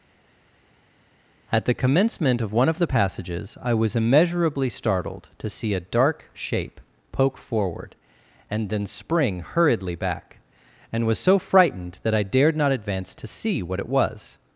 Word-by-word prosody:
At - - +2
the 125 - +3
commencement 135 - +2
of 105 -1 -4
one 125 +6 +4
of 160 - 0
the 175 -2 +1
passages 95 - -2
I 120 -1 +1
was 110 -1 +1
immeasurably 145 +3 +3
startled 95 -6 -3
to 110 - -5
see 105 +1 -2
a 95 - 0
dark 120 - 0
shape - - -5 0.3
poke 135 0 +1
forward, 100 -7 -4 0.6
and 105 -1 -2
then 105 -1 -2
spring 130 - -1
hurriedly 105 - +1
back, - - -5 0.5
and 115 0 -1
was 115 - +2
so 190 +1 +5
frightened 95 - +2
that 110 - 0
I 110 -1 +3
dared 135 +10 +3
not 145 -3 +3
advance 100 -6 -4
to - - -9
see 200 - -2
what 95 +2 -4
it - - -5
was. 115 -5 -1
115 Hz, 155 wpm, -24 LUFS, 100-145 Hz, 0.6 s, so